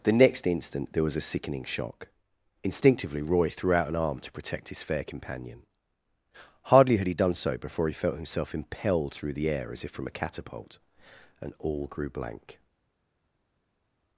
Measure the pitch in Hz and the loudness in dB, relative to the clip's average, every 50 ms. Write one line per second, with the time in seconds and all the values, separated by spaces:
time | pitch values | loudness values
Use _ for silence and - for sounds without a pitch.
0 | - 110 110 117 131 127 - - - 90 87 82 - - - 69 67 - - 80 | 2 2 6 8 6 6 6 0 0 0 0 0 -2 -4 -4 -6 -6 -2 0 0
1 | 80 78 69 78 - - - - - - 71 67 60 - - - 64 57 - _ | 0 0 0 0 0 0 0 0 -2 -4 -8 -6 -6 -6 -6 -6 -6 -6 -8 _
2 | - _ _ _ _ _ _ _ _ _ _ _ - 98 - - - 139 123 - | -20 _ _ _ _ _ _ _ _ _ _ _ -4 -4 -2 6 6 6 6 6
3 | - 80 71 73 73 78 90 87 85 80 - - - 92 87 85 80 69 82 82 | -2 -6 -4 -6 0 2 4 4 4 2 -2 -2 2 4 4 4 2 2 0 0
4 | 80 78 71 65 - - - 76 - - - - - - 76 - - - 80 73 | 0 0 -2 -4 -10 -12 -14 -10 -8 -6 -8 -8 -8 -8 -6 -6 -4 -2 -4 -4
5 | 67 - - 69 - - 65 65 62 60 58 60 - _ _ _ _ _ _ _ | -4 -8 -12 -12 -10 -10 -10 -10 -10 -12 -14 -16 -20 _ _ _ _ _ _ _
6 | _ _ _ _ _ _ _ - - - _ _ _ - 131 135 135 127 120 95 | _ _ _ _ _ _ _ -20 -20 -20 _ _ _ 8 8 8 10 8 4 2
7 | 95 90 87 - 95 90 87 - - 76 65 60 - 73 - - 80 78 78 - | 2 0 2 2 2 2 2 0 -2 -2 -2 -4 -8 -8 -4 -2 -2 -2 -2 -2
8 | - 87 65 78 80 - - 82 76 - - 78 76 _ - - - 107 92 82 | -2 -2 -2 -2 -6 -4 -4 -4 -4 -4 -6 -8 -8 _ -10 -4 0 0 0 0
9 | 73 69 - - - 73 69 71 76 78 76 69 62 57 60 - - 71 - - | 0 -4 -8 -8 -8 -6 -4 -2 -2 -2 -2 -2 -4 -8 -10 -10 -10 -10 -8 -8
10 | 67 65 - - - 80 - 73 69 - - 57 - _ - - _ _ _ - | -10 -10 -6 -6 -8 -6 -6 -10 -12 -12 -14 -14 -14 _ -20 -20 _ _ _ -20
11 | - - - - - - _ _ - 71 - _ - 80 76 73 71 69 - - | -20 -20 -20 -20 -20 -20 _ _ -12 -12 -12 _ -6 -4 -4 -4 -6 -8 -6 -8
12 | 73 69 - 69 64 58 55 - _ - - _ _ _ _ _ _ _ _ _ | -8 -6 -6 -8 -8 -8 -10 -14 _ -20 -20 _ _ _ _ _ _ _ _ _
13 | _ _ _ _ _ _ _ _ _ _ _ _ _ _ _ _ _ _ _ _ | _ _ _ _ _ _ _ _ _ _ _ _ _ _ _ _ _ _ _ _
14 | _ _ _ | _ _ _